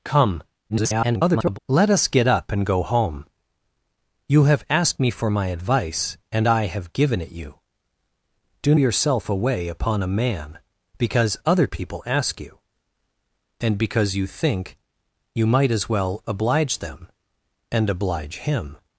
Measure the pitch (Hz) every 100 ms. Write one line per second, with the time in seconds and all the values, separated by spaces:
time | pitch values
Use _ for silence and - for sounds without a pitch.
0 | - 147 117 80 - _ _ 107 110 110
1 | 117 110 175 156 113 98 - 139 208 190
2 | - 131 123 104 - 101 101 92 85 120
3 | 101 73 - _ _ _ _ _ _ _
4 | _ _ - 147 143 147 - 151 175 -
5 | 127 - 110 104 92 87 92 127 85 -
6 | - - _ 110 110 113 104 95 90 -
7 | 143 104 80 85 78 - _ _ _ _
8 | _ _ _ _ _ _ 147 151 131 -
9 | 151 123 - 95 123 110 87 82 113 107
10 | 92 101 123 90 76 76 _ _ _ -
11 | 117 123 110 - - 185 117 - 92 87
12 | - 139 - - - - _ _ _ _
13 | _ _ _ _ _ _ 113 101 110 117
14 | 101 95 95 - 156 98 90 - _ _
15 | _ _ _ 113 113 127 139 110 - 107
16 | 95 98 - 101 110 147 147 - 80 71
17 | 87 _ _ _ _ _ _ 117 104 90
18 | 98 82 73 - - 139 73 73 _